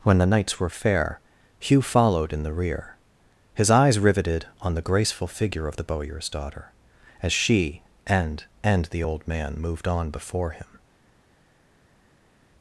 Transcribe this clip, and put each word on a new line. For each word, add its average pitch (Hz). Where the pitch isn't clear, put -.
When 98
the 90
nights 101
were 87
fair, 85
Hugh 139
followed 98
in 78
the 76
rear, 87
his 104
eyes 123
riveted 90
on 90
the 82
graceful 92
figure 85
of 73
the 80
Bowyer's 76
daughter 71
as 87
she 90
and 82
and 95
the 85
old 78
man 78
moved 80
on 85
before 85
him. -